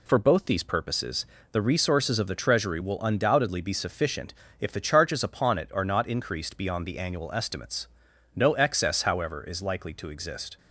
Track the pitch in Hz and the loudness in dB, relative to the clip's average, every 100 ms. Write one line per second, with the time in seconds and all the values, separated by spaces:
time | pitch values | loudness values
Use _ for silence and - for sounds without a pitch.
0 | - 127 135 180 - 90 - 85 - - | 4 4 6 4 2 -2 0 -2 -2 -6
1 | 60 - - - _ 110 107 160 - 143 | -4 -6 -8 -16 _ 0 2 2 4 2
2 | - 110 95 92 - 117 101 82 95 101 | 2 0 -2 0 4 4 4 -2 -2 -2
3 | 110 104 107 143 113 90 92 95 90 - | 0 2 4 4 2 -2 -4 -4 -6 -2
4 | 147 - 67 - - - - 135 - 156 | -2 -2 -10 -18 -20 -8 -6 -4 4 4
5 | 160 143 - - 127 95 71 98 95 101 | 4 0 -4 0 0 0 -2 -2 0 0
6 | 120 120 - 82 82 - 95 87 90 76 | 0 -4 -4 -6 -8 -6 -4 -2 -4 -6
7 | 92 90 80 110 - 71 57 - - _ | -6 -6 -4 -6 -6 -8 -10 -10 -12 _
8 | _ _ _ 135 143 139 143 - 80 - | _ _ _ 2 2 4 2 2 0 2
9 | 101 90 82 73 - 87 98 92 85 80 | 0 0 -2 -6 -8 -6 -4 -4 -6 -10
10 | 80 76 85 - - - _ | -10 -8 -10 -10 -12 -16 _